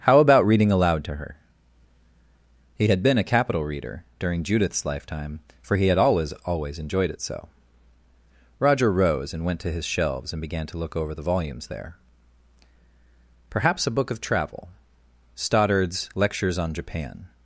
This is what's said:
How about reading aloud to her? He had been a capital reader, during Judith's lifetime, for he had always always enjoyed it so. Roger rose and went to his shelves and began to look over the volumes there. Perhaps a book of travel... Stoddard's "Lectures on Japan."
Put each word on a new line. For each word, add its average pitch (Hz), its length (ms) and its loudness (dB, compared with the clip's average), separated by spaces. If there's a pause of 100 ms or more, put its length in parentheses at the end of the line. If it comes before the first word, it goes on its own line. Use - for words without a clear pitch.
How 131 120 8
about 139 300 8
reading 107 240 6
aloud 87 320 4
to 73 140 -8
her? 73 200 -12 (1400)
He 107 80 4
had 92 160 4
been 127 160 4
a 98 40 0
capital 92 420 0
reader, 71 380 -8 (140)
during 87 240 -2
Judith's 98 420 0
lifetime, 73 580 -8 (200)
for - 160 0
he 95 100 4
had 92 120 4
always 92 340 2 (100)
always 78 360 -6
enjoyed 80 320 -2
it - 100 -12
so. - 280 -10 (1080)
Roger 131 340 4
rose 85 400 2
and 82 140 -6
went 87 140 -2
to 87 120 -6
his 82 140 -6
shelves 69 480 -4
and 80 80 -8
began 78 240 -6
to 82 140 -10
look 82 160 -8
over 78 180 -4
the 78 80 -10
volumes 80 460 -4
there. 80 300 -12 (1500)
Perhaps 156 340 -2
a 131 60 0
book 127 180 -2
of 113 100 -6
travel... - 500 -4 (680)
Stoddard's 98 800 0
"Lectures 95 420 0
on 82 160 -4
Japan." 80 540 -10 (180)